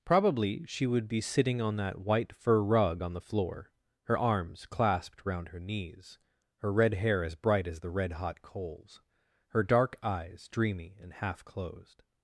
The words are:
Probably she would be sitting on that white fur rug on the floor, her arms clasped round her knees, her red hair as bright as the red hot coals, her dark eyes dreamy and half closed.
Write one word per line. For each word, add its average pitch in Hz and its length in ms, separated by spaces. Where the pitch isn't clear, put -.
Probably 165 600
she - 220
would 120 200
be 110 140
sitting 123 400
on 107 140
that 98 260
white 107 320
fur 110 300
rug 101 400
on 87 120
the 87 80
floor, 90 500
her 117 140
arms 104 480
clasped - 600
round 87 240
her 87 100
knees, 92 580
her 104 140
red 107 240
hair 95 280
as 80 120
bright 98 320
as 82 140
the 90 80
red 90 240
hot 85 280
coals, - 600
her 110 140
dark 123 380
eyes 90 460
dreamy 95 520
and 87 140
half 98 300
closed. 87 600